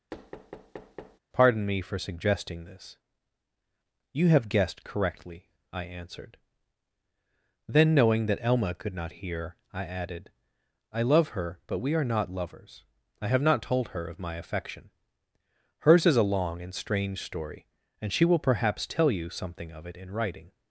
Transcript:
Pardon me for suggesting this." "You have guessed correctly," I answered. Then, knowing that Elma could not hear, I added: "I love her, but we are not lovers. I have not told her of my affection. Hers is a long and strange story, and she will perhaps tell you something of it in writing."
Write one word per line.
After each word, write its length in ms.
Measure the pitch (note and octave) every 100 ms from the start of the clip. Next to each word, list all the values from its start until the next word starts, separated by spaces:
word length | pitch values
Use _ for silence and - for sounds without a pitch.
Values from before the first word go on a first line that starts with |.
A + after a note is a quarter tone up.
| _ - - - - - _ - - - - _ _
Pardon 340 | - B2+ A2 G2+
me 140 | G2
for 180 | - F#2+
suggesting 680 | - E2+ G#2 G2 - E2+ E2+
this." 320 | - - - _ _ _ _ _ _ _ _ _ _ _
"You 160 | C3+ F3
have 220 | D#3 A2+
guessed 340 | G#2+ G2 -
correctly," 640 | - G#2 F#2 - F2+ E2+ _ _ _
I 120 | F#2
answered. 520 | F2 F2+ F2 - - - _ _ _ _ _ _ _ _ _ _ _ _ -
Then, 280 | C3+ D#3+
knowing 320 | D#3 A2+ A2+ G#2+
that 180 | G2+
Elma 300 | A#2 B2 G2
could 200 | F2 G#2+
not 260 | F2+ E2 -
hear, 360 | F2+ E2 E2 - _
I 140 | F#2+ F#2
added: 440 | F#2 E2+ E2+ - _ _ _ _ _ _
"I 100 | A2+
love 280 | A#2+ D#3 D#3+
her, 300 | - F2 F2+ -
but 100 | F#2+
we 160 | C3
are 100 | D#3+
not 260 | B2+ A2+ F#2
lovers. 540 | F#2 F2 D#2+ - - _ _ _ _
I 60 | G#2
have 120 | C3
not 220 | D3+ B2+
told 280 | - B2+ A#2+
her 180 | F2+ E2+
of 120 | E2+
my 160 | F2 E2+
affection. 540 | - G2+ - - - _ _ _ _ _ _ _ _ _
Hers 260 | D#3+ E3+ E3+
is 120 | B2+
a 100 | G2+
long 320 | G2 F2 F2
and 140 | F2+
strange 480 | - - G2+ G2 F#2+
story, 440 | - F2 D#2 E2 _ _ _ _
and 100 | G#2+
she 140 | - E3+
will 140 | E3+
perhaps 460 | - A#2 A2+ - -
tell 240 | - D#3+
you 200 | F#2+ E2+
something 420 | - F2+ E2+ E2
of 140 | D#2+ E2+
it 100 | E2+
in 140 | F#2
writing." 420 | G#2 G#2+ E2+ E2 _ _